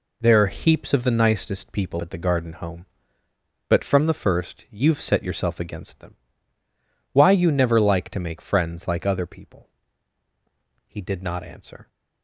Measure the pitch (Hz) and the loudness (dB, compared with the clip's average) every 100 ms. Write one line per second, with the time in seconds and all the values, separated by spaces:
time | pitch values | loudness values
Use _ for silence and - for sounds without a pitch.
0 | _ _ 117 110 101 - 165 160 - 131 | _ _ 4 4 4 0 0 0 0 0
1 | 123 117 113 107 - 98 - - 95 85 | 0 2 2 0 -4 -10 -6 -6 -4 -4
2 | 90 87 90 87 85 82 85 85 87 _ | -6 -4 -2 -2 -4 -10 -10 -12 -18 _
3 | _ _ _ _ _ _ _ 107 - 143 | _ _ _ _ _ _ _ 0 4 2
4 | 156 156 - 87 87 - _ 101 143 151 | 2 0 0 0 -4 -16 _ 0 0 0
5 | - 104 - 90 87 - 87 85 90 - | 0 0 0 -4 -4 -4 -8 -8 -12 -18
6 | - _ _ _ _ _ _ _ _ _ | -20 _ _ _ _ _ _ _ _ _
7 | _ 131 165 196 175 143 123 113 104 95 | _ 4 6 6 4 2 4 4 4 2
8 | - 101 87 82 - 98 82 85 - 87 | -2 -6 -6 -8 0 0 0 -6 -4 -2
9 | 101 95 87 - 90 127 _ _ _ _ | -2 -2 -6 -10 -20 -20 _ _ _ _
10 | _ _ _ _ _ _ _ _ _ 104 | _ _ _ _ _ _ _ _ _ -12
11 | 90 95 92 87 85 - - - - _ | -6 -6 -4 -6 -8 -16 -18 -20 -20 _
12 | _ _ | _ _